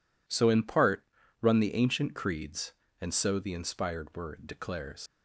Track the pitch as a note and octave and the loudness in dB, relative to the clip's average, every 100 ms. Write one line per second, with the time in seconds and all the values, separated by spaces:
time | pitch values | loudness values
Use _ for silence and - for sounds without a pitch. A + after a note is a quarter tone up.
0 | _ _ _ - A#2 A2 A2 E3 A#2 F#2+ | _ _ _ 2 4 4 4 4 4 2
1 | _ _ _ _ A2+ A2+ G#2+ A2 B2+ - | _ _ _ _ 4 4 2 2 0 0
2 | D3 - G2+ D#2 D2+ - - _ _ _ | -4 -4 -6 -4 -8 -10 -12 _ _ _
3 | F2+ - G#2 G2 G2 F2 E2+ - F#2 E2 | -6 -2 0 -2 -4 -6 -8 -4 -4 -4
4 | D2+ - E2 - - - - F2 C#2 C#2+ | -8 -10 -10 -10 -14 -12 -8 -8 -8 -12
5 | - _ | -18 _